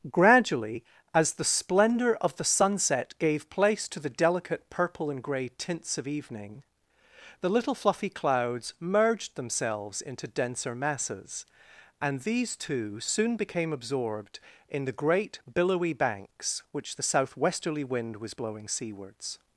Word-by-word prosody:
Gradually, 180 - +6 0.3
as 160 -2 +5
the - - -5
splendour 225 +5 +4
of 175 -6 0
the - - -4
sunset 195 -2 +4
gave 155 -2 0
place 205 +2 +3
to - - -8
the 150 - -5
delicate 165 +5 0
purple 175 -4 -2
and 135 -3 -7
grey 130 -3 -4
tints 175 -2 -4
of - - -6
evening, 120 -5 -8 0.8
the 180 - +1
little 240 +6 +2
fluffy 200 -1 +1
clouds 125 -8 -1
merged 210 +5 +2
themselves 105 -5 -3
into 125 -5 -10
denser 120 +3 -3
masses, 140 +2 -4 0.6
and 140 -2 -1
these 235 - -1
too 110 -8 -5
soon 215 - +1
became 175 -7 -2
absorbed 115 -6 -5 0.3
in 140 -2 -4
the 130 - -2
great, 170 +10 0
billowy 175 +2 +2
banks 110 -7 -2
which - - -7
the - - -11
southwesterly 150 +3 +1
wind 120 -4 -4
was 110 -1 -10
blowing 110 -3 -8
seawards. 100 -4 -6
145 Hz, 140 wpm, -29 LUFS, 120-185 Hz, 0.8 s, Gradually